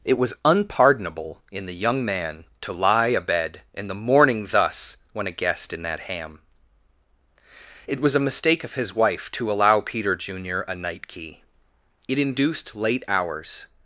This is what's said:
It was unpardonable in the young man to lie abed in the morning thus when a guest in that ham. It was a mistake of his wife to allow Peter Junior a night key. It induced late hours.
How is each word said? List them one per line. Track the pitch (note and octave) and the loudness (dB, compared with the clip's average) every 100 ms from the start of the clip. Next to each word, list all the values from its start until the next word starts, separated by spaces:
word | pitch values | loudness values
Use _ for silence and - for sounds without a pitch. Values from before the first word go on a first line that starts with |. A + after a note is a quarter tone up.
It | - B2 | 0 0
was | B2 - | 0 2
unpardonable | D3+ F#3+ G3+ - C3 C3 F2 D#2 D#2+ - _ | 4 4 2 6 6 6 -2 -8 -10 -12 _
in | G2 F#2+ | -12 -10
the | |
young | F2 A2 C3 | -4 -2 -2
man | A#2 F#2+ D#2+ D#2 - _ | -2 -4 -6 -8 -18 _
to | - | -10
lie | F2 F#2+ A2 A#2 | 0 2 4 2
abed | A2 F2 E2+ D#2+ - _ | 0 0 -2 -2 -8 _
in | - G2+ | -12 -8
the | |
morning | G2 A#2 C#3 C#3+ A2+ G2 | -6 4 6 6 4 2
thus | G#2 E2+ - - - _ | 2 2 0 -8 -8 _
when | G#2+ G2 | -6 -6
a | |
guest | F2 F2+ E2 - | -2 -4 -4 -8
in | E2 | -8
that | E2 D#2+ | -8 -8
ham. | - F2 D#2+ D#2 _ _ _ _ _ _ _ _ _ _ _ - - - - | -8 -10 -10 -16 _ _ _ _ _ _ _ _ _ _ _ -20 -20 -18 -8
It | B2+ | 0
was | C#3+ | 2
a | C#3 | 2
mistake | C#3 - D#3+ D#3+ | 2 0 2 0
of | - | -2
his | - B2+ | -6 -4
wife | A2+ A2 F2+ - | 2 2 2 -8
to | - A2 | -6 -2
allow | G#2 G#2 G#2+ | 4 6 4
Peter | G2+ A2+ G2+ | 2 -4 -2
Junior | F2+ - F#2+ F#2 F#2 | -2 -4 -8 -6 -6
a | G2 | -6
night | F#2 F2 F2 - | -8 -8 -10 -14
key. | F2+ D#2+ - _ _ _ _ _ _ - | -16 -16 -18 _ _ _ _ _ _ -4
It | C3+ | -2
induced | C#3 B2+ C#3+ D#3+ - | 0 0 0 -2 -10
late | G#2+ A2 B2 - | -4 -2 -2 0
hours. | G2 F2 D#2 E2 - - _ | 0 0 -6 -8 -10 -12 _